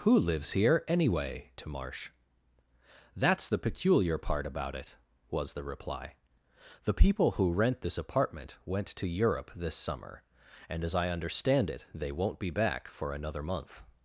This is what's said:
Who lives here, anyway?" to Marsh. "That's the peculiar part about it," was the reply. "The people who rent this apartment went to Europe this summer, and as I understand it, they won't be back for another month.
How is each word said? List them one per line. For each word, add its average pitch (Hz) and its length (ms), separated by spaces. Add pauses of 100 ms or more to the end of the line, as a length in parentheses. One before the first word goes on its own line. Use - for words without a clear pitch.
Who 240 160
lives 82 360
here, 117 340
anyway?" 82 680
to - 120
Marsh. 65 420 (1040)
"That's 151 320
the 98 100
peculiar 110 600
part 73 280
about 69 300
it," - 180 (360)
was 73 240
the 73 100
reply. 67 540 (680)
"The 107 80
people 185 380
who 90 240
rent 117 260
this - 160
apartment 90 600 (100)
went 95 220
to - 180
Europe 87 500
this 85 180
summer, 50 500 (440)
and 82 160
as 82 100
I 87 140
understand 87 600
it, - 240
they 73 180
won't 87 260
be 90 120
back 80 380
for 71 260
another 76 280
month. 82 400 (220)